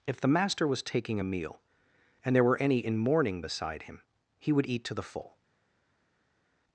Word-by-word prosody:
If 135 -2 -4
the 135 - 0
Master 170 +2 +3
was 130 -3 0
taking 115 -3 -3
a - - -2
meal, 95 -4 -5 0.6
and 130 -1 +2
there 125 - +7
were 130 +2 +4
any 140 -2 +4
in 110 -1 -2
mourning 120 - +2
beside 80 -2 -6
him, - - -17 0.4
he 150 - 0
would 140 -2 +2
eat 120 -2 -4
to - - -5
the - - -5
full. - - -12
125 Hz, 185 wpm, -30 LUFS, 110-140 Hz, 0.6 s, there